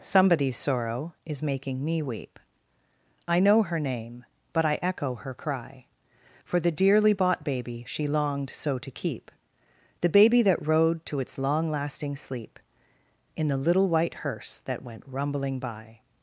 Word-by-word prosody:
Somebody's 170 -10 +4
sorrow 125 +4 -1
is 150 -2 -5
making 135 -1 -3
me 165 0 0
weep: 125 -7 -7 0.9
I 170 +1 +3
know 205 +4 +6
her 170 -5 -2
name, 120 -4 -5 0.3
but 165 -1 +2
I 150 -1 +1
echo 155 -8 -2
her 130 +1 -8
cry, 130 -2 -6 0.6
For 175 - +1
the 170 0 +1
dearly 205 +6 +5
bought 185 -5 +1
baby 125 -4 -4
she 145 +3 -3
longed 145 -2 -1
so 140 -4 -2
to 135 +1 -10
keep, - - -5 0.7
The 175 - +3
baby 220 +7 +7
that 190 -7 +2
rode 160 +1 +3
to 145 - -3
its 130 - -5
long 150 +4 0
lasting 145 -1 -3
sleep 130 -5 -7 0.7
In 155 -1 -1
the 140 - +1
little 175 +7 +3
white 165 0 +1
hearse - - -4
that - - -4
went 115 -2 -11
rumbling 135 0 -3
by. 110 -2 -9
145 Hz, 160 wpm, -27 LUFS, 130-165 Hz, 0.9 s, baby